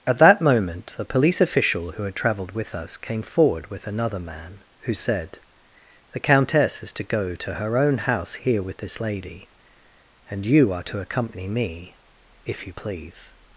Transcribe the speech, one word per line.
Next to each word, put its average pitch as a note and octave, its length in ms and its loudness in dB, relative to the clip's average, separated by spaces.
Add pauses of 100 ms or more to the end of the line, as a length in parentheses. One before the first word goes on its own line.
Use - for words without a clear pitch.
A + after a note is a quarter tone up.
At B2 100 2
that F#3 240 8
moment G2+ 560 2
the G#2+ 80 -6
police D3+ 360 2
official F#2+ 500 0
who - 120 -8
had G2 120 -6
travelled G2 380 -2
with A2 200 -6
us E2 240 -8
came A2+ 240 -6
forward G#2+ 480 2
with F#2+ 160 -10
another G#2+ 340 -2
man, E2 440 -12 (160)
who - 140 -4
said: G2 460 -2 (760)
"The B2+ 60 -6
countess C#3 600 4
is G#2 120 -8
to - 100 -8
go G2 320 -2
to - 200 -8
her A2 220 -2
own C#3 220 2
house G#2+ 340 -2
here A2 300 0
with F#2 160 -8
this - 220 -6
lady; F#2+ 500 -8 (800)
and G2 160 -6
you B2+ 260 6
are F2 120 -6
to - 160 -6
accompany F#2+ 480 -6
me, F#2 500 -6 (480)
if - 200 -8
you F2 80 -14
please." E2 600 -12 (240)